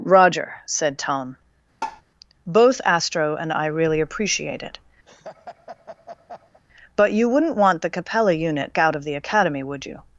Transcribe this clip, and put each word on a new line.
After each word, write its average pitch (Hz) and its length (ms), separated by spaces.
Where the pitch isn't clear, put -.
"Roger," 180 520
said 143 320
Tom, 131 400
"both 233 400
Astro 165 500
and 160 160
I 151 140
really 156 360
appreciate - 600
it. - 160
But 208 160
you 220 160
wouldn't 285 300
want 190 240
the 175 80
Capella 196 440
unit 156 440
out 160 180
of 143 80
the 147 120
Academy, 151 460
would 139 240
you?" - 160